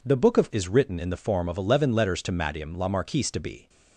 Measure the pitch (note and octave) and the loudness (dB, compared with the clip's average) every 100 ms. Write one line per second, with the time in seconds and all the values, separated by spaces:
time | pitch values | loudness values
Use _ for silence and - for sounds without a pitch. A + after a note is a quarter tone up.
0 | B2 C3+ G#3+ A3+ F3+ G#2+ F2+ A2+ - F2+ | 0 4 6 4 2 -2 2 2 2 -4
1 | F2 F2 - F#2+ F2 F2 F#2+ C#3+ D3 A2+ | -4 -4 -2 -2 -2 -4 2 2 4 2
2 | G2+ F2 - F2+ D2+ D#2 D2+ E2+ F#2 G2 | 0 -2 -2 -2 -2 -4 -8 -4 -2 -2
3 | F2 D3+ - F#2+ - - _ _ _ | -2 -2 -2 -6 -8 -12 _ _ _